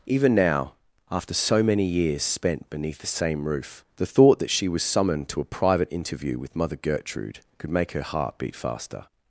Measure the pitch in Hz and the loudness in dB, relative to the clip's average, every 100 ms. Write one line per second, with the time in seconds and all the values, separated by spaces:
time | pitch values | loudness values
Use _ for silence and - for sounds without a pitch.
0 | - 135 139 107 90 73 69 _ _ _ | -2 2 6 6 6 2 -2 _ _ _
1 | _ 90 - - - 110 110 104 95 87 | _ -6 -4 -4 2 2 4 2 2 2
2 | 82 73 - - 90 78 - 73 78 73 | 0 0 -4 -2 -2 -2 -8 -8 -6 -6
3 | - - 82 78 73 73 - - _ _ | -10 -4 -2 -2 -4 -4 -8 -18 _ _
4 | 92 - 139 - - - 95 85 - 104 | 0 8 8 8 0 -2 -2 -2 0 0
5 | 98 76 69 - 69 - 95 92 87 87 | 0 -2 -4 -6 -8 0 2 2 0 -4
6 | 80 69 69 62 65 80 82 73 76 73 | -8 -6 -6 -6 -6 -4 -4 -4 -4 -4
7 | - - 53 - _ _ 76 87 101 76 | -4 -10 -10 -14 _ _ -4 -2 -2 -6
8 | 69 78 69 - 64 - 62 58 - 50 | -6 -4 -4 -6 -10 -6 -8 -8 -12 -14
9 | - _ _ | -16 _ _